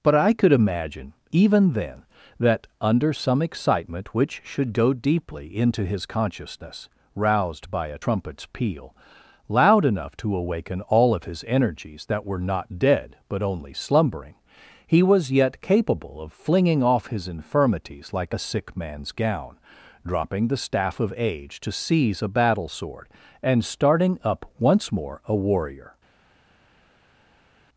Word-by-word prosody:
But 150 -1 +6
I 200 +9 +5
could 195 -5 +4
imagine, 85 - +1 0.2
even 195 0 +6
then, 105 - -6 0.3
that, 120 -2 +2
under 120 +8 +2
some 130 0 0
excitement 100 - -2
which 130 +5 0
should 135 -5 -4
go 115 +5 +3
deeply 120 - -3
into 115 -2 +1
his 95 0 -5
consciousness, 110 -4 -6 0.3
roused 100 -6 0
by - - -4
a 75 -1 -11
trumpet's - - -4
peal, - - -6 0.5
loud 185 - +6
enough 95 - -1
to 105 -4 -3
awaken 90 +2 -5
all 115 +2 +4
of - - -8
his 85 -4 -9
energies 85 - -1
that 105 -2 -4
were 95 -2 -5
not 95 +1 -4
dead, - - +2
but 100 - -5
only 85 -9 -4
slumbering, - - +1 0.5
he 165 +1 +5
was 185 -7 +4
yet 135 -1 +2
capable 190 - 0
of 80 0 -12
flinging 165 - +2
off 125 -2 +3
his 105 -7 -6
infirmities 90 - -1
like - - -4
a - - -2
sick - - -6
man's 75 -5 -9
gown, 110 -5 -4 0.5
dropping 105 +4 -2
the 140 - 0
staff 95 -5 -3
of 110 -5 -2
age 105 -12 -5
to - - -6
seize 130 - 0
a 105 - -2
battle 115 0 +2
sword, - - -10 0.3
and 125 -4 +2
starting 170 +5 +2
up 105 -3 -2
once - - +3
more - - -6
a 105 - -1
warrior. 95 -9 -2
110 Hz, 145 wpm, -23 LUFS, 90-135 Hz, 0.5 s, But